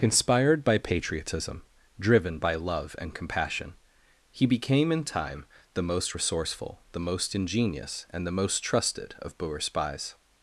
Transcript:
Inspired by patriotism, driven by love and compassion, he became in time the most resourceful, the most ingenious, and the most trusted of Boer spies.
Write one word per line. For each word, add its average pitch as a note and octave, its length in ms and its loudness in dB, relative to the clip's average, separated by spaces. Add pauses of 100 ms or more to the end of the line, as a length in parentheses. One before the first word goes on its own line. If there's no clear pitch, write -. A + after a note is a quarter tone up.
Inspired C3 600 4
by A2 160 6
patriotism, - 800 -2 (380)
driven F#2+ 400 4
by E2 160 2
love E2 420 -4
and E2+ 160 -8
compassion, - 640 -4 (560)
he - 160 2
became C3+ 440 2
in D#3+ 120 0
time C#2+ 420 -4 (300)
the F#2 80 0
most F2 320 -2
resourceful, - 680 -4 (140)
the E2+ 80 -4
most F2 340 -2
ingenious, F#2+ 760 -2
and F2 140 -4
the F2 60 -2
most F#2+ 320 0
trusted - 580 -2
of - 180 -10
Boer D#2 200 -4
spies. - 560 -4 (280)